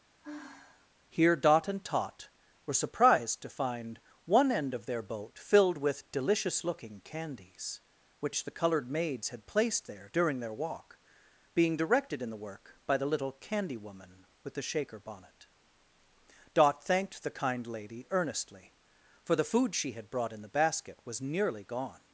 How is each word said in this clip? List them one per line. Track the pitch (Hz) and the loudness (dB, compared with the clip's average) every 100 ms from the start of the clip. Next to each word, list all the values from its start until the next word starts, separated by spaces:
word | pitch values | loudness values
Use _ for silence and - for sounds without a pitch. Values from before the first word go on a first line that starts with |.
| _ _ 302 294 285 - - _ _ _ _ | _ _ -16 -14 -16 -20 -20 _ _ _ _
Here | - 165 165 | 4 4 6
Dot | 151 156 - | 6 6 4
and | 196 | -8
Tot | - 143 101 - - _ _ _ - | -2 -2 -2 -8 -20 _ _ _ -6
were | |
surprised | 135 143 - 247 170 117 - | -4 -4 4 6 6 2 -8
to | 131 | -10
find | - 131 120 113 113 _ _ | -4 -2 -2 -8 -12 _ _
one | - 214 277 | 4 4 4
end | 208 139 | 0 -2
of | 123 - | -4 -4
their | 120 | -6
boat | 101 110 107 - | -4 -8 -8 -16
filled | - 202 185 160 | 6 6 6 4
with | 143 139 - | -2 -2 -6
delicious | 139 135 208 190 - | -4 0 0 -2 -4
looking | 170 165 110 101 | -4 -6 -10 -16
candies, | - 160 160 131 90 - - - _ _ _ _ | -12 -10 -8 -10 -14 -12 -12 -12 _ _ _ _
which | 147 - | -4 -4
the | - - | -8 0
colored | 170 160 123 | 2 2 -2
maids | 151 170 123 - | -4 -2 -4 -6
had | 117 - | -10 -2
placed | 208 226 - - | 0 0 -2 -6
there | 104 98 | -14 -2
during | 170 170 131 | 2 2 0
their | 117 | -4
walk, | 110 160 101 - - _ _ _ _ _ - | -6 -6 -6 -12 -20 _ _ _ _ _ 2
being | 165 156 | 4 4
directed | 165 254 269 135 | 4 2 2 -6
in | 120 | -6
the | 110 | -6
work | 104 98 - - - | -10 -12 -18 -14 0
by | 135 | 0
the | 139 | 2
little | 151 139 | 0 -2
candy | - - 214 185 113 | -6 -4 -4 -2 -6
woman | 104 95 92 92 - _ | -10 -14 -20 -20 -20 _
with | 139 | -10
the | 139 | -8
Shaker | - 156 139 107 | -4 -4 -4 -10
bonnet. | 113 98 85 _ - _ _ _ _ _ _ _ _ - - | -12 -14 -16 _ -20 _ _ _ _ _ _ _ _ -20 -2
Dot | 165 143 - | 6 6 4
thanked | - 185 196 - | 0 0 0 -8
the | 147 | -8
kind | - 135 123 117 | -2 -2 -2 -6
lady | 113 104 117 - | -10 -10 -14 -2
earnestly, | 190 156 - - 95 - _ _ _ _ _ - | -2 0 -4 -8 -16 -20 _ _ _ _ _ 0
for | 160 | 0
the | |
food | 147 233 247 | 2 2 2
she | 170 143 | -2 -4
had | 117 107 | -8 -6
brought | 127 113 | -4 -4
in | 110 | -6
the | 104 143 | -4 2
basket | 160 - - - - | 2 0 -10 -14 -12
was | 110 | -8
nearly | 135 165 202 107 | -4 -2 -2 -4
gone. | 98 120 127 92 _ | -8 -6 -6 -12 _